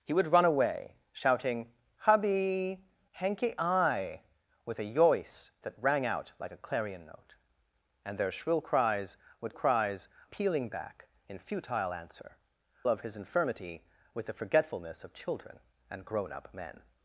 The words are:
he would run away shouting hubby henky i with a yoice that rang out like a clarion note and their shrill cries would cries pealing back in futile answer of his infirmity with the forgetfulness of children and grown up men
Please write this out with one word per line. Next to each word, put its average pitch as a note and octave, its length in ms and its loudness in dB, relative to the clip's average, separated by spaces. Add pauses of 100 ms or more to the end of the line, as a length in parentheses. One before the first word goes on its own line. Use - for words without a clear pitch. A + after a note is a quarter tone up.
he D#3 100 -4
would E3 180 2
run F3 140 8
away A#2 500 2 (160)
shouting B2 600 0 (260)
hubby F#3+ 840 2 (320)
henky G3+ 440 -2
i D3+ 640 2 (420)
with A#2 140 -4
a G#2+ 140 -4
yoice C#3 580 4 (100)
that - 160 -8
rang C3+ 300 0
out E2+ 320 -4
like F2 140 -8
a F2+ 40 -16
clarion G2+ 500 -6
note - 280 -20 (720)
and G2+ 140 -6
their G2 120 2
shrill D#3+ 300 -2
cries A2 560 0 (240)
would A2+ 140 -8
cries A2 560 0 (160)
pealing D#3+ 440 -4
back - 400 -12 (200)
in F#2+ 100 -12
futile G2+ 540 -4
answer - 460 -14 (500)
of A2 140 0
his A2 140 -10
infirmity G2+ 680 -4 (280)
with A2+ 120 -6
the A2 80 -8
forgetfulness G2 680 -2
of F2 100 -18
children - 460 -8 (300)
and F#2+ 160 -12
grown G2+ 260 -2
up - 220 -12
men F2 280 -12 (220)